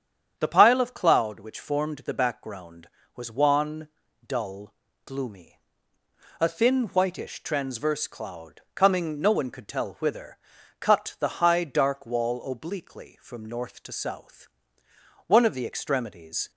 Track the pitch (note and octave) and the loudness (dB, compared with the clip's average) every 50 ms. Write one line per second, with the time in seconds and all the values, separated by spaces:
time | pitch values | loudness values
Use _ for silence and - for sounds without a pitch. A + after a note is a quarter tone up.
0 | _ _ _ _ _ _ _ _ D#3+ - - F3 G#3 A3+ B3+ C4 B3 B3 - - | _ _ _ _ _ _ _ _ -4 2 8 8 8 8 8 4 0 -4 -4 2
1 | - E3+ D3+ B2+ A2+ A2 G#2 G2 G2 A2 - - - - D3 D3 D3+ D#3 D3+ C3 | 4 4 6 6 4 0 -6 -10 -14 -14 -14 -14 -6 -4 -2 -2 -2 -4 -6 -8
2 | A#2+ - B2 A2+ B2+ B2 A#2 _ - A2+ G2+ F#2+ F2+ E2+ E2+ E2+ E2 - _ _ | -8 -6 -2 0 -2 -2 -2 _ -12 -12 -10 -10 -12 -14 -16 -18 -20 -20 _ _
3 | _ _ _ - A#2+ - A2 B2+ D3 D3 C#3+ D3 D3+ D3+ D3+ D#3 D#3 _ _ _ | _ _ _ -12 -12 -10 0 2 4 4 4 2 0 -2 -6 -10 -12 _ _ _
4 | _ _ _ _ - - C3 B2 A2 G2 F#2+ G2 G#2 - _ _ _ _ _ _ | _ _ _ _ -10 -6 -4 -4 -4 -4 -8 -12 -14 -16 _ _ _ _ _ _
5 | _ - C3+ C#3 C3 A#2 G2+ F#2 E2+ D#2+ _ _ _ _ _ _ _ _ _ _ | _ -10 -6 -6 -6 -6 -8 -14 -20 -20 _ _ _ _ _ _ _ _ _ _
6 | _ _ _ _ - - - - E3 D#3+ - - A3+ B3 C4 C4 A#3+ F#3+ - F#3 | _ _ _ _ -20 -20 -4 -2 -2 -2 2 2 2 2 2 2 -2 0 0 0
7 | F#3+ F#3 F3+ - G#2 - - - _ - D#3 C#3+ C3+ C3+ B2 A2 C3+ D#3 D3+ D3 | 0 0 -2 -8 -10 -10 -12 -14 _ -4 -4 -2 -2 -4 -6 -2 -2 -2 -2 -2
8 | - - - - A2+ G2 F2+ E2+ E2 D#2+ - - _ _ _ - F#3+ G3 F#3 F3+ | -6 -12 -10 -10 -10 -10 -8 -12 -14 -16 -18 -20 _ _ _ 4 4 4 4 2
9 | E3+ D#3+ D3+ D3 D#3 G#3 G#3+ E3+ C3+ B2 - - A2+ - - C#3 A#2+ G2+ F2 _ | -2 -4 -4 0 2 2 2 2 -2 -4 -6 -10 -14 -6 -4 -4 -4 -4 -4 _
10 | D#3 D3+ A2+ G2+ D#2 C#2 - _ _ _ - - - - _ _ - - G#3 - | -2 -2 -2 -2 -12 -14 -18 _ _ _ -20 -20 -20 -20 _ _ 4 4 4 4
11 | - - - _ D3+ C3+ - - E3+ E3+ E3+ F3 F3 D3 - D3+ C3+ C#3 C#3 - | 2 -14 -6 _ -4 -4 0 2 2 4 4 2 0 0 0 2 2 2 0 -4
12 | - A2+ A#2+ A#2+ A#2 A#2 B2 B2 B2 C#3 C3 A#2 - E3+ G3+ F3+ _ - - A2 | -6 -4 -2 -2 0 -2 -2 -4 -6 -8 -8 -6 -6 -8 -8 -8 _ -14 -16 -16
13 | D#2+ C#2 - _ - - B2+ A#2 A2 A2 A#2 A#2+ B2 A#2 - - _ - B2 - | -16 -16 -18 _ -16 -14 -12 -10 -10 -8 -6 -6 -6 -8 -10 -20 _ -12 -12 -6
14 | - C3 A2 - - - - - - _ _ _ _ _ _ _ _ _ _ _ | -6 -6 -8 -8 -14 -20 -20 -20 -20 _ _ _ _ _ _ _ _ _ _ _
15 | _ - _ - _ - F3+ A#3 A#3+ G#3+ C#3+ C3 B2 G#2 - - - - C#3+ B2+ | _ -20 _ -20 _ 6 6 6 6 6 2 0 -4 -4 -6 -8 -2 -2 0 0
16 | A#2+ G#2+ - F2+ D#2+ D#2+ D#2+ - - - _ | 0 -4 -10 -14 -16 -10 -10 -10 -10 -8 _